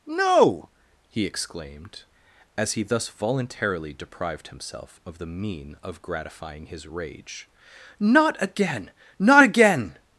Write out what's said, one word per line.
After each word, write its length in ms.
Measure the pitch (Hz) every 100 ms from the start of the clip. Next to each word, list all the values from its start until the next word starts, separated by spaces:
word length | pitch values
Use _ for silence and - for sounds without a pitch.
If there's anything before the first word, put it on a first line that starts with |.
"No," 640 | - 330 381 359 185 85 - _ _ _ _
he 180 | 117
exclaimed, 760 | 92 - - 85 73 73 87 - _ _ _ _ _ -
as 160 | 107
he 100 | -
thus 240 | 101 117 -
voluntarily 840 | - 107 131 123 - 107 87 78
deprived 540 | 71 85 - 87 78 -
himself 520 | 69 - - - -
of 140 | - 80
the 100 | 85
mean 500 | 87 107 82 71 73
of 180 | 92 85
gratifying 680 | - 82 76 - 80 76 80
his 200 | 82 78
rage; 640 | 82 80 - - - - _ - - - -
"not 400 | 208 277 311 294
again 500 | - - 185 123 90 _ - _
not 260 | 202 285
again!" 560 | 262 233 214 156 98 - _